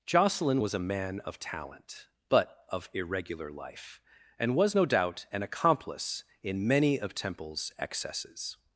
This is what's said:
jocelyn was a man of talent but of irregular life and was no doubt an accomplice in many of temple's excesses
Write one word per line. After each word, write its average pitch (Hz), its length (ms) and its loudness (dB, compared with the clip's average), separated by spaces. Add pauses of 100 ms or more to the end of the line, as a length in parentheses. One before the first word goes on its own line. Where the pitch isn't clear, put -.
jocelyn 170 560 4
was 107 140 2
a 98 60 0
man 95 400 -2
of - 200 -10
talent - 680 -12 (200)
but - 400 2
of 90 240 -6
irregular 87 580 -4
life 71 500 -14 (380)
and 117 160 0
was 202 220 4
no 196 100 6
doubt 90 460 2
an 101 120 -2
accomplice - 800 0 (200)
in 98 240 0
many 143 320 4
of 104 160 -6
temple's 80 640 -8
excesses - 800 -8 (180)